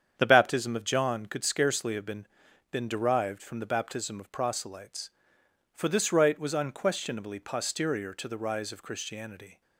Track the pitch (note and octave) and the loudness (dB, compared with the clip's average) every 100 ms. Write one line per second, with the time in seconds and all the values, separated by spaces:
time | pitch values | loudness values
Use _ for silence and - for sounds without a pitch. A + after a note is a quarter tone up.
0 | _ _ A#2+ B2+ A#2+ C3 A#2 A#2 G2+ C3 | _ _ 10 10 10 0 -2 -4 0 0
1 | C3 A#2 G#2+ C3+ - - C#3+ - A#2 G#2+ | 0 -2 -6 -6 -4 2 2 0 -4 -4
2 | G#2 G#2 G#2 _ _ _ _ C3 A#2+ A2 | -6 -10 -12 _ _ _ _ -6 -4 0
3 | A#2+ B2+ G2+ G2+ - A#2 G#2 A#2 A2 B2 | 2 4 2 -6 -10 -10 -2 -2 -2 -8
4 | - G#2 G2 - B2 A#2 G#2 F#2+ G2+ - | -8 -10 -12 -4 -2 -4 -8 -14 -14 -14
5 | - _ _ _ _ _ _ - E3 G3+ | -14 _ _ _ _ _ _ -4 0 0
6 | - E3 D3+ D3+ D3+ D3+ C#3+ - G3 - | 2 6 6 4 -4 -2 -4 0 -2 -2
7 | - A2+ G2+ G2+ - B2 - - D#3+ A#2+ | -6 -6 -6 -10 -6 -6 -4 -2 -2 -2
8 | G2 F#2+ B2 A2 A2 G#2+ G#2 G#2 - A2+ | -4 -8 -10 -6 -4 -4 -6 -10 -10 -10
9 | - A2 A2 G2 G2 - _ | -8 -10 -12 -16 -20 -20 _